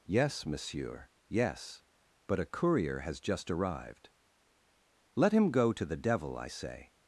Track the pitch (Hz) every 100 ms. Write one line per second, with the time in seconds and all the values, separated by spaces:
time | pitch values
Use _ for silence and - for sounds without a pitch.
0 | - 101 143 - 80 71 - 71 62 62
1 | - _ _ 101 117 64 - - _ _
2 | _ _ - 92 87 - 170 156 76 67
3 | 73 71 - 95 - 85 95 73 58 55
4 | - _ _ _ _ _ _ _ _ _
5 | _ - 190 220 202 127 117 107 82 78
6 | 113 113 73 62 62 - 64 64 - _